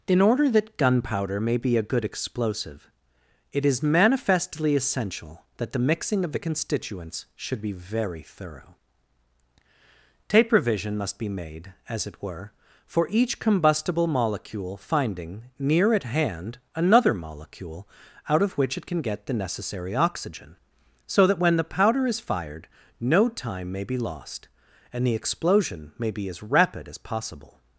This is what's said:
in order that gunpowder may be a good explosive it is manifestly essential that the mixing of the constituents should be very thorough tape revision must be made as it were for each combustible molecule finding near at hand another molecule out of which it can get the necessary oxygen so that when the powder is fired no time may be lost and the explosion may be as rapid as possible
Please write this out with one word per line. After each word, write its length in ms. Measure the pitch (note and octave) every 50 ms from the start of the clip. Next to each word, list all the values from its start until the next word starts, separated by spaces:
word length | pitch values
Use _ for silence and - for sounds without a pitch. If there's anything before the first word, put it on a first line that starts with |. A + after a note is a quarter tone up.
| _
in 120 | - F#3 F#3
order 300 | G3 G#3 B3 B3+ D4 C#4
that 280 | A3 G#3+ G#3+ - _
gunpowder 600 | - C#3+ B2+ B2+ B2 - - A2 G2 G2 F#2 G2 G2+
may 180 | A2 A#2 A#2+
be 200 | A#2+ B2 B2+ A#2+
a 60 | A2+ G#2+
good 200 | - C3 B2 A2+
explosive 880 | G#2 - - - - _ A#2+ A#2+ A2 G2+ - - D#2+ D2 D2+ _ _ _ _ _ _ _ _ _ _ _ _ _ _ -
it 120 | C#3+ C3+
is 180 | C#3+ C3 A#2 D#3
manifestly 920 | D3 D3+ E3+ F#3+ A3+ C4+ C4 - - F#3+ F3 - - - - D#3 D3+ D3
essential 680 | C#3 - - - C3 A2 G2 - - E2+ D2+ D#2+ - _ _ _
that 160 | - A#2+ A2+ -
the 60 | A#2+
mixing 440 | B2 C3+ E3 - - - A3 G3 F3+
of 80 | D#3
the 80 | C#3+
constituents 880 | D#3 - E3 D#3 - - - D3+ C3 - - G#2+ F2+ E2 E2 - - - _ _
should 240 | - - - C3 G#2+
be 120 | G#2 G#2
very 500 | G2 F2+ F2 F2+ G#2+ A2+ A2 F#2+ E2+ D#2+
thorough 540 | D2+ - - - G2+ E2+ D#2 - - - - _ _ _ _ _ _ _ _ _ _ _ _ _ _ _ _ _ _ _ _ _ _ _ _ _ _ _ _ _ _
tape 240 | _ - G#3+ A#3+ A3+
revision 440 | A#3+ F#3+ B2+ A#2+ A2 F#2+ F2+ G#2+ G#2
must 220 | G#2 G2+ G2 -
be 100 | _ A#2
made 460 | G#2 G2 F#2 E2+ D#2+ D#2 D#2+ E2+ F#2+ - _ _
as 180 | - A#2 A2 -
it 160 | C3 - _
were 320 | - F#2+ F2 D#2+ G2 G2 _ _ _ _ _ _ _
for 220 | _ - E3+ E3+ -
each 300 | F#3 A3+ B3 - - _
combustible 680 | - A3+ G#3 F#3 D3+ D#3 D3+ - - - D#3+ E3+ E3+
molecule 720 | E3+ D3+ B2+ A#2+ A2 G#2+ F#2 _ - - G#2 F#2+ F2+ G2
finding 720 | G2 - - E3+ D3 C3+ A2+ F#2+ F2 E2+ E2 F#2 A2 A#2 B2+ _
near 360 | - C#3 C#3 D3+ E3+ F#3+ A3 A#3
at 100 | G3 -
hand 560 | A#2 A#2 D#3 D#3 A2+ F2 E2 F2 A2 A#2+ - _ _ _
another 380 | E3 E3+ F#3 G#3 B3 A#3+ G3 A#2
molecule 760 | F#2 E2 D#2 D#2 D2 D#2 _ - - F#2 E2 D#2+ F2 G2 _ - - - - - - _
out 140 | - D3+ E3
of 160 | G3 F#3+ -
which 200 | - C3+ B2+ -
it 80 | E3+ -
can 160 | - E3+ E3+
get 240 | C#3+ A2 G#2 G#2 _
the 80 | - B2+
necessary 640 | A2 G2 F2+ - - F#2+ - - F#2 F2+ F#2 G#2
oxygen 600 | B2+ D#3 F3 - - - F2+ D#2+ - - D2+ E2 _ _ _ _ _ _ _ _ _ _
so 200 | - - - F#3+
that 120 | F3+ G3 D#3+
when 160 | F3 F3 E3+
the 80 | E3 E3
powder 420 | - - - G3 A3 A#3 C4+ C4
is 140 | B3+ A3+ -
fired 480 | - - G2+ F2+ E2 D2+ D2 D#2+ - _ _ _ _ _ _ _
no 280 | A#2+ B2 D#3 F#3 A3+
time 440 | B3 A3+ - - A#2+ F#2+ F#2 F2+ F2+
may 120 | F#2 G2 G2+
be 140 | G#2+ B2+
lost 500 | B2 A#2+ F#2 D#2 D2 - - - - - _ _ _ _ _ _ _ _ _ -
and 120 | B2 B2
the 100 | B2+ A2+
explosion 760 | G#2+ - - - _ - E3+ G3 G#3+ F3+ - G2 D#2+ D2+ D2 _
may 140 | - A#2 A2+
be 160 | G2 G#2 G2+
as 160 | F#2+ F2 - G#2+
rapid 440 | G#2+ C3 D#3+ F3+ - - - -
as 100 | - D2
possible 640 | - _ - A2+ A2 - - E2+ C#2+ - - _ _ _ _ _